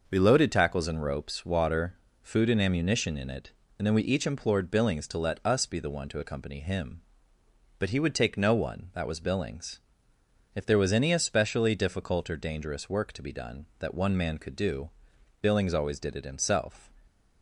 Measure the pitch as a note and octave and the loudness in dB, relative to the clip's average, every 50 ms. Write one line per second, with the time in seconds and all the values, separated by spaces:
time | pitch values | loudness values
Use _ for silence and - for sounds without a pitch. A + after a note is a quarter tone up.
0 | _ _ F#2+ F#2+ F#2 G#2 B2+ D#3 D#3 A#2 - G2+ F2 E2 - F#2 D#2 E2+ D#2+ D#2+ | _ _ 2 4 6 8 8 6 6 4 6 4 4 4 4 0 -2 -2 -4 -2
1 | D2+ C#2+ C#2 D2 - - - - - E2+ E2+ E2 E2 D#2 E2 D#2+ E2+ F2+ F#2 _ | -2 -2 -2 -4 -6 -8 -12 -10 -4 0 0 2 2 2 2 0 -2 -2 -6 _
2 | _ _ _ _ _ - - A#2 A2+ A#2 A#2+ G#2+ G2 F#2+ F2+ E2+ E2+ F#2 A2 - | _ _ _ _ _ -2 0 2 2 4 2 2 2 2 2 2 2 0 0 0
3 | - F2 D#2 C#2 C2 C2 C2+ C#2 - - _ _ _ _ _ - G2+ G#2+ G#2+ A2 | -2 -4 -6 -6 -6 -8 -10 -10 -12 -16 _ _ _ _ _ -2 0 4 4 4
4 | - - C3 C3+ - D#3 C#3 C3+ - - G#2 G2 F#2 E2+ - G#2+ A#2 A2+ F2 D2+ | 4 2 0 0 0 -2 -4 -2 0 0 2 2 0 0 0 2 2 2 0 -2
5 | - - - E2+ E2 D#2+ D#2 - _ G#2 B2+ - - - F#2+ E2 C#2+ D2 C#2+ C#2+ | -6 -6 -6 -2 -2 -2 -2 -2 _ 0 0 0 -2 -4 -4 -6 -6 -6 -6 -6
6 | C#2+ C#2+ - D2 C#2+ - D2+ C2+ C#2 C#2 C#2+ C#2+ C#2+ F2+ F#2+ F#2+ D#2 B1 C#2+ E2+ | -10 -8 -8 -8 -8 -8 -10 -10 -10 -10 -12 -8 -4 -4 -4 -4 -4 -6 -12 -16
7 | _ _ _ _ _ _ _ _ _ _ _ _ _ _ _ _ G2 F#2+ A2 C#3 | _ _ _ _ _ _ _ _ _ _ _ _ _ _ _ _ -4 -2 0 0
8 | D#3+ D#3+ - - B2 G#2 - G#2 G2+ G#2+ A#2 G#2+ D#2+ B1 G#1 - F#2+ F2+ - F2 | 0 0 2 2 2 2 2 2 2 4 4 2 0 -2 -6 -10 -14 -12 -8 -6
9 | D#2+ - E2 D#2+ D#2+ F2 F#2 F#2+ D2+ G#1+ - E2+ - - - - _ _ _ _ | -6 -6 -6 -4 -2 -2 -2 -2 -2 -6 -10 -14 -14 -14 -16 -18 _ _ _ _
10 | _ _ _ _ _ _ _ _ _ _ _ G2+ - - A2 G#2 G2 F#2 G2+ A2+ | _ _ _ _ _ _ _ _ _ _ _ -8 2 4 4 4 6 4 4 2
11 | C3+ E3 E3+ E3 - - - A2 G#2+ - - A#2+ A2+ A2+ G#2+ F#2 G2+ F2+ - G2 | 4 2 2 0 0 2 2 2 2 2 2 2 2 2 2 2 0 -2 -2 -4
12 | - - F#2 F2 E2 - E2+ C#2+ - E2 D#2 D#2 D2+ D2+ C#2+ C#2+ - - F#2 G#2 | -2 0 0 0 0 -2 -8 -4 -4 -6 -4 -4 -4 -6 -6 -8 -6 -4 -4 -4
13 | G#2 - - - C2+ C#2 C2 C2+ B1 A#1+ A#1+ C#2 D#2 _ _ _ - - - E2 | -4 -4 -10 -12 -10 -10 -8 -8 -10 -10 -10 -12 -14 _ _ _ -8 -6 -2 -2
14 | F#2 G2+ F#2+ F#2 F2 E2 D#2+ D#2+ - - C2+ - G#2 F#2+ C#2+ C2+ C#2+ D#2 - - | 0 2 2 2 0 0 -2 -4 -8 -12 -6 -2 -2 -2 -2 -4 -6 -10 -14 -20
15 | - _ _ _ - _ _ _ - G#2 G#2 G#2 G2 F2+ E2 D#2 D2 D2 C#2+ - | -20 _ _ _ -20 _ _ _ 2 2 4 4 2 2 2 0 0 -2 -4 -4
16 | - D2 A#1+ C#2 C#2 C#2 C2+ - - - G#2 E2 - D2+ - - - - - - | -6 -6 -6 -6 -10 -10 -6 -4 0 0 0 0 0 -4 -14 -18 -20 -20 -20 -20
17 | - - _ _ _ _ _ _ | -20 -20 _ _ _ _ _ _